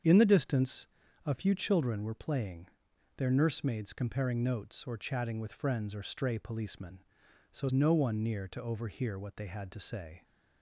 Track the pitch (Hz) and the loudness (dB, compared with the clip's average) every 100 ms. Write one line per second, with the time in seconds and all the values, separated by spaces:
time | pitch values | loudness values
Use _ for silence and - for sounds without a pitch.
0 | 165 185 214 196 - 131 131 - - _ | 8 8 10 6 6 2 2 -2 -10 _
1 | _ _ - 131 190 196 - 185 127 107 | _ _ -4 0 0 0 2 2 2 -2
2 | 104 110 - 143 101 85 85 _ _ _ | -4 -6 -2 -2 -2 -8 -14 _ _ _
3 | _ - 131 131 156 - 139 110 104 - | _ -4 2 4 4 2 -4 -4 -8 -4
4 | 120 135 127 120 123 120 - - - 113 | -4 -2 -2 0 0 -2 -6 -12 -10 -8
5 | - 131 117 113 110 - 143 120 107 104 | -6 -4 -4 -6 -8 -4 -2 -2 -4 -6
6 | - - 131 110 - 113 107 - 90 92 | -8 -4 -2 -2 -4 -6 -6 -8 -12 -14
7 | _ _ _ _ _ - 135 131 147 165 | _ _ _ _ _ -6 0 4 4 4
8 | 131 107 113 104 95 - 117 110 113 - | 2 0 0 -2 -6 -8 -6 -4 -6 -4
9 | 123 98 101 - 101 104 95 104 - 107 | -4 -4 -8 -10 -8 -8 -10 -10 -8 -8
10 | 80 80 _ _ _ _ | -10 -16 _ _ _ _